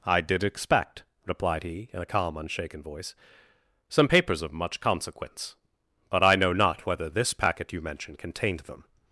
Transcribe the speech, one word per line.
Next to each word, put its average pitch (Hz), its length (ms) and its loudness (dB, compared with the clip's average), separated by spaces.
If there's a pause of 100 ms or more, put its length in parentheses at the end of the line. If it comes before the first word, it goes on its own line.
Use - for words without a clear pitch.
"I 90 160 4
did 90 220 0
expect," - 600 0 (240)
replied 85 340 -2
he, 92 320 -10
in 95 80 -6
a 85 60 -8
calm, 85 320 -2
unshaken 80 440 -8
voice, 78 320 -12 (760)
"some 147 180 4
papers 131 380 2
of 76 80 -8
much 85 280 -6
consequence, - 760 -4 (520)
but 92 140 2
I 95 140 8
know 95 160 4
not 92 340 2
whether 85 240 -4
this 107 240 0
packet - 380 -2
you 82 100 -8
mention 78 320 -10
contained 87 460 -4
them. - 240 -18 (280)